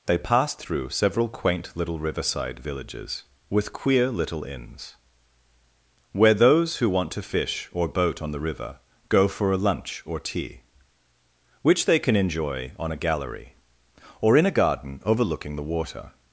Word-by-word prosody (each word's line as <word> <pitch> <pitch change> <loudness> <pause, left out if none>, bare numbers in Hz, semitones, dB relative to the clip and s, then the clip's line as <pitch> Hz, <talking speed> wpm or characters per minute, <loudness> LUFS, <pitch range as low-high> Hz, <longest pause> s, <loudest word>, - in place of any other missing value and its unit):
They - - +3
passed - - +1
through - - -5
several 115 +3 +1
quaint 90 -5 -2
little 85 -1 -4
riverside 80 0 -3
villages 70 -3 -8 0.3
with 105 +1 0
queer 130 -2 +2
little 80 - -4
inns, 65 -3 -12 1.2
where 110 +2 +7
those 155 +10 +5
who 115 - +2
want 90 -3 0
to - - -5
fish - - -3
or 85 -1 0
boat 90 -3 0
on 75 -1 -5
the 75 - -5
river 80 +1 -6 0.3
go 95 - +6
for 100 0 -1
a 95 - +2
lunch 100 0 -2
or - - -5
tea, - - -6 1.0
which - - +5
they 160 - +5
can 120 -6 +2
enjoy 80 -9 -1
on 80 -1 -4
a 80 - -5
gallery, 75 -7 -4 0.7
or 110 +4 +6
in 160 - +7
a 195 - +3
garden 70 - 0
overlooking 110 -9 0
the 75 - -6
water. 80 +1 -5
90 Hz, 160 wpm, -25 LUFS, 75-110 Hz, 1.2 s, where